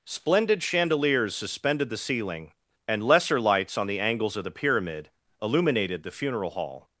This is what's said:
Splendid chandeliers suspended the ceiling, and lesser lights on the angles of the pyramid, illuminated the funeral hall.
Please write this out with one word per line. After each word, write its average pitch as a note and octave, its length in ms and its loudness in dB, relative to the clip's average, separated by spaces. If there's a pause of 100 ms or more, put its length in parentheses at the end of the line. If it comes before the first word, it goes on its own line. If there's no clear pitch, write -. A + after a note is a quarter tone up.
Splendid G3 580 2
chandeliers C#3+ 720 2
suspended C#3 540 -2
the G#2+ 80 -4
ceiling, F#2 540 -4 (360)
and G#2+ 160 0
lesser D3 360 4
lights G2 380 2
on G#2 100 -2
the G2+ 120 -2
angles G#2+ 360 -2
of G2+ 80 -6
the F2 80 -6
pyramid, F2+ 580 -2 (320)
illuminated A2 640 0
the F2+ 80 -8
funeral A2+ 400 -4
hall. C#2 380 -8 (120)